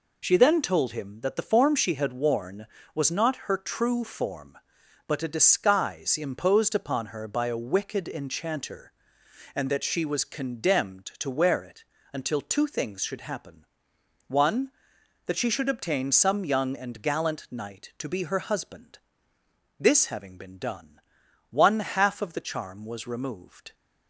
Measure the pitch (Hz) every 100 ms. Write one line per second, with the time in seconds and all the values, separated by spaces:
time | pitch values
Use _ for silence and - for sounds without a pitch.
0 | _ _ - 180 262 339 - 180 123 110
1 | 98 107 135 - - 220 285 302 - 131
2 | 139 127 147 120 92 101 110 - - -
3 | 139 175 233 262 - 190 - - 240 240
4 | 226 - 117 82 71 69 _ _ _ _
5 | - 147 160 156 - - 208 202 123 82
6 | - - 147 127 180 208 208 202 - 127
7 | 110 110 110 117 120 117 120 185 202 202
8 | 170 156 139 - 165 156 - 85 - _
9 | _ _ _ - - 143 135 143 - 175
10 | 156 147 - - 131 120 160 190 101 95
11 | - - 139 127 180 127 92 - _ _
12 | _ 135 - 147 - - 294 - 120 95
13 | - 120 - 135 92 80 _ _ _ _
14 | _ _ _ 135 147 226 269 _ _ _
15 | _ _ - - 240 - 262 254 - 139
16 | 135 - 190 202 170 135 131 135 123 113
17 | 127 147 165 156 - 120 101 98 - _
18 | 143 185 156 190 - 208 - - - -
19 | _ _ _ _ _ _ _ _ 170 285
20 | - 110 98 92 95 92 123 95 78 _
21 | _ _ _ _ _ 120 180 214 196 190
22 | 196 - 185 - - 131 95 98 107 117
23 | - 120 135 95 90 - - _ _ _